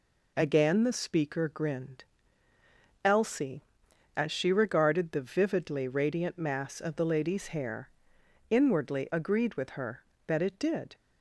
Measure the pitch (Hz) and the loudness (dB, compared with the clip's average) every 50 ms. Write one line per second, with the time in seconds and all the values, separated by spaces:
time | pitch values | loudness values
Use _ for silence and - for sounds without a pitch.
0 | _ _ _ _ _ _ _ - 165 143 156 156 151 151 170 214 226 254 233 - | _ _ _ _ _ _ _ -2 0 4 4 4 6 6 4 2 2 2 0 -4
1 | - - - 165 147 - - 170 160 151 _ - 156 151 139 127 131 131 131 - | -6 -2 0 0 0 0 -2 -4 -4 -4 _ -4 -4 -4 -4 -6 -8 -12 -16 -20
2 | - _ _ _ _ _ _ _ _ _ _ _ _ _ _ _ _ _ _ _ | -20 _ _ _ _ _ _ _ _ _ _ _ _ _ _ _ _ _ _ _
3 | - 196 202 214 226 - - - 151 135 127 147 _ _ _ _ _ _ _ _ | 2 4 4 4 2 0 -4 -6 -6 -6 -6 -12 _ _ _ _ _ _ _ _
4 | _ _ _ 156 151 156 - - - 180 185 208 220 190 - 160 156 151 156 180 | _ _ _ -4 -4 -4 -4 -2 0 2 4 2 2 2 4 4 4 4 4 2
5 | 175 160 - 151 131 - - 185 196 196 - 185 - - 151 139 131 127 127 139 | -2 -2 -4 -6 -6 -2 0 0 2 2 0 -2 -2 -2 -4 -4 -4 -2 0 0
6 | 143 151 151 170 175 175 - - 165 151 135 135 139 - - - - 170 151 - | 0 0 0 -2 -4 -4 -4 -4 -4 -2 -2 -2 -4 -6 -10 -8 -8 -6 -2 -2
7 | 170 165 160 156 151 160 190 196 - - - 156 131 117 110 113 123 _ _ _ | 0 0 2 0 0 0 -2 -4 -6 -6 -6 -4 -4 -4 -6 -8 -10 _ _ _
8 | _ _ _ _ _ _ _ _ _ _ 214 247 285 277 202 156 127 - 139 135 | _ _ _ _ _ _ _ _ _ _ 4 4 6 6 4 2 0 0 -4 -4
9 | 135 - - 170 151 - 202 220 240 226 - - 135 - - 147 131 110 120 - | -4 -2 -4 -4 0 0 2 2 2 0 -2 -4 -6 -6 -6 -6 -6 -6 -6 -10
10 | _ _ _ _ _ - 160 156 175 196 190 _ - 320 320 156 127 - - _ | _ _ _ _ _ -2 0 0 0 -2 -2 _ -2 -2 -2 -2 -6 -10 -16 _
11 | _ _ _ _ | _ _ _ _